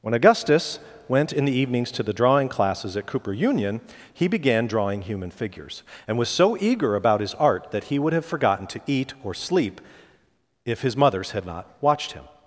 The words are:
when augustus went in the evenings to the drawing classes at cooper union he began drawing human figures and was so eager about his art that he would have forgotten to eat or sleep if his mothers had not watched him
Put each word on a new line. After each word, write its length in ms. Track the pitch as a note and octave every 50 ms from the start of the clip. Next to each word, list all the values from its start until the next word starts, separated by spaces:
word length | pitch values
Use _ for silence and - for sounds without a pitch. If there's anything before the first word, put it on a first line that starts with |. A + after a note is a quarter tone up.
when 120 | - A2 A#2
augustus 640 | A#2+ D3 G#3+ A#3 - - - D3 E3 - - - - - - - - -
went 240 | - C3 C3+ D3+ C#3+
in 140 | D3 D3 C#3
the 60 | C#3+
evenings 400 | C3 B2+ C3+ B2+ B2 A#2+ B2 -
to 120 | - - A2+
the 100 | G#2+ G2
drawing 360 | F#2+ A#2+ B2+ C3+ C#3+ C3+ B2+
classes 480 | - - G2+ G2 F#2 - - G2 F2+
at 80 | G2+ G2
cooper 280 | - - C3 - G#2+ G2
union 480 | A2 F3+ C4 C#4 D#3 G2+ G2+ G#2 A2+ - - - - - - _
he 140 | - E3+
began 380 | F3+ A3 G#3+ C#3+ C3+ A#2 A2+ A#2
drawing 360 | A2+ G#2+ A2 G2+ G2 G2+ G2+
human 280 | F#2+ G2 G#2+ F#2+ F#2 F2
figures 540 | - - A#2 G2+ F2+ E2 D2 C#2 - - _ - - - -
and 100 | - G#2+
was 120 | A#2+ A#2+ -
so 280 | - D#3+ F3+ G#3 A3+ -
eager 360 | G3+ A3 C4 A3+ D3+ A2+ G2+
about 260 | G2+ F#2+ A#2 G#2+ G#2
his 140 | G#2 G2 -
art 360 | - D3 C#3+ G2 F2+ - -
that 140 | - G#2 -
he 140 | - D3 C#3
would 140 | C#3+ D#3 D#3+
have 120 | E3 D#3
forgotten 400 | - E3+ D3 C3+ G#2+ G2 F#2+ F#2+
to 140 | - - A#2 -
eat 260 | - C#3 C3 C3 - - - -
or 100 | G2+ F2
sleep 480 | - - - F3 F#3 C3 F#2+ F2 - - - - - - _ _ _ _ _ _ _ _ _ _ _ _
if 160 | A#2 A#2 -
his 140 | - C3 G#2
mothers 360 | C3 C#3+ C#3 G2 F#2 F#2 -
had 140 | - G#2 F2+
not 220 | F2+ E2+ F2 F2+ - - _
watched 320 | C#3 C#3+ D3 - - -
him 120 | - D2 C2+ - - _ _